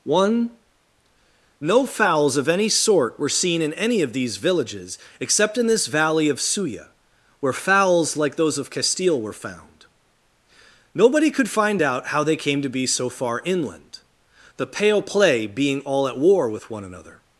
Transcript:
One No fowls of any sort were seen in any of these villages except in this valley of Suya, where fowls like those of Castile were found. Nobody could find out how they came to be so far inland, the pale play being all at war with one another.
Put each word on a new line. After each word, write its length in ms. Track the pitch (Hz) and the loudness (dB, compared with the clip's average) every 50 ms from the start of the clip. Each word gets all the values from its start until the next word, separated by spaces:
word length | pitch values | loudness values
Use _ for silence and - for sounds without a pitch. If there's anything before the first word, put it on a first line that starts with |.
| _ | _
One 480 | 131 147 180 196 208 233 233 233 233 - _ _ _ _ _ _ _ _ _ _ _ _ _ _ _ _ _ _ _ _ _ | 0 2 2 2 2 2 0 -2 -4 -6 _ _ _ _ _ _ _ _ _ _ _ _ _ _ _ _ _ _ _ _ _
No 260 | 147 160 202 262 277 | -2 2 2 2 2
fowls 520 | - - - 220 190 165 151 147 143 120 | 0 0 0 2 2 4 4 2 2 2
of 120 | 143 127 147 | 0 0 0
any 200 | 170 190 220 214 | 0 0 0 0
sort 500 | - - - 226 208 170 127 110 - - | 0 0 2 4 4 4 4 0 -2 -4
were 100 | 147 139 | -4 -2
seen 320 | - - - 180 170 165 | -2 -2 0 0 0 0
in 120 | 160 147 156 | -2 -4 -4
any 280 | - 202 233 247 208 | -4 -2 0 0 0
of 120 | 156 127 107 | 0 0 -2
these 240 | 135 127 120 98 | -4 -4 -4 -6
villages 600 | 95 110 175 185 165 123 104 101 98 90 92 - - - - - - | -2 -2 0 0 0 -2 -4 -8 -14 -14 -14 -16 -18 -18 -20 -12 -12
except 380 | - - - - 208 214 214 | -4 -2 2 2 2 0 0
in 100 | 247 233 | -2 0
this 200 | 226 220 214 - | 0 0 0 0
valley 400 | 131 131 156 156 160 160 160 156 | -2 0 0 2 2 2 2 2
of 120 | 147 135 - | 2 0 -2
Suya, 480 | - - - 208 190 139 104 82 76 - _ _ _ _ _ _ _ _ _ _ | -4 -4 -4 -4 -4 -6 -6 -10 -14 -20 _ _ _ _ _ _ _ _ _ _
where 140 | - 131 120 | -4 -4 -4
fowls 640 | - - 185 196 196 196 185 180 170 160 143 - | -2 0 2 4 4 4 4 4 2 2 -2 -2
like 180 | 143 151 143 - | -2 -2 -2 0
those 220 | - 160 156 139 | 0 0 0 0
of 120 | 143 127 - | -4 -8 -8
Castile 520 | - 143 120 - - - 185 180 160 123 | -6 -4 -2 -2 -2 0 0 0 0 0
were 120 | 107 104 92 | -2 -8 -10
found. 520 | - - 107 92 85 80 - 80 _ - _ _ _ _ _ _ _ _ _ _ _ _ _ _ - - - _ _ _ _ _ | -12 -14 -14 -14 -16 -20 -20 _ _ -20 _ _ _ _ _ _ _ _ _ _ _ _ _ _ -20 -20 -20 _ _ _ _ _
Nobody 380 | 151 214 262 269 302 311 302 | 4 4 6 6 4 2 2
could 180 | - - 254 196 | 2 0 -2 0
find 320 | - 214 208 208 208 190 | 0 0 0 0 2 0
out 280 | 151 139 123 131 - - | 0 0 0 -4 -6 -2
how 160 | 139 147 151 | -2 0 0
they 120 | 151 160 | 0 -2
came 260 | - - 143 139 143 | 0 0 -2 -2 0
to 60 | 139 135 | -2 -4
be 180 | 120 131 127 | -4 -4 -2
so 220 | 120 - - 127 123 | -2 -2 -4 -4 -6
far 340 | - - 131 120 117 120 - | -6 -6 -4 -4 -4 -4 -4
inland, 560 | 170 190 180 147 104 85 76 - _ - - _ _ _ _ _ _ _ _ - - _ | -4 -2 -2 -2 -4 -8 -14 -20 _ -20 -20 _ _ _ _ _ _ _ _ -20 -20 _
the 100 | - 135 | -8 -8
pale 360 | - - - 202 208 208 202 | -6 -4 0 2 2 2 2
play 440 | 196 - - 202 202 170 135 113 110 | -2 0 2 4 4 4 4 2 -2
being 340 | 101 101 131 143 143 139 139 | -4 -2 -2 0 0 0 -4
all 260 | 139 143 135 139 139 131 | -4 -4 -2 0 0 -2
at 100 | 120 127 | -2 2
war 300 | 147 180 202 185 139 113 | 4 4 4 4 2 -2
with 220 | 107 104 - - | -4 -6 -10 -10
one 140 | 113 104 98 | -12 -12 -10
another. 360 | 92 92 87 78 82 85 - _ _ _ | -12 -16 -18 -20 -20 -20 -20 _ _ _